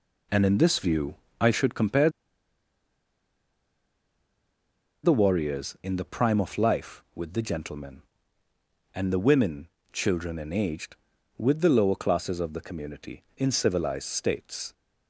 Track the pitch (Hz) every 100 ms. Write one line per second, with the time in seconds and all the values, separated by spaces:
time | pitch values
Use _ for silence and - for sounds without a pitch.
0 | _ _ _ 101 98 101 165 - 90 78
1 | 73 - _ _ 117 - 127 - 107 139
2 | 156 - _ _ _ _ _ _ _ _
3 | _ _ _ _ _ _ _ _ _ _
4 | _ _ _ _ _ _ _ _ _ _
5 | 170 131 98 92 73 69 - - 98 92
6 | 90 - 120 107 92 - 110 78 - -
7 | _ - 85 101 110 80 78 76 69 65
8 | _ _ _ _ _ _ _ _ _ 95
9 | 95 92 110 147 98 71 78 _ _ -
10 | 107 87 85 82 76 95 98 78 - -
11 | _ _ _ - 113 156 170 120 98 95
12 | - 87 - 87 85 76 - 85 73 73
13 | - 65 _ - 135 - 113 87 76 69
14 | - - - 78 _ - - _ _ _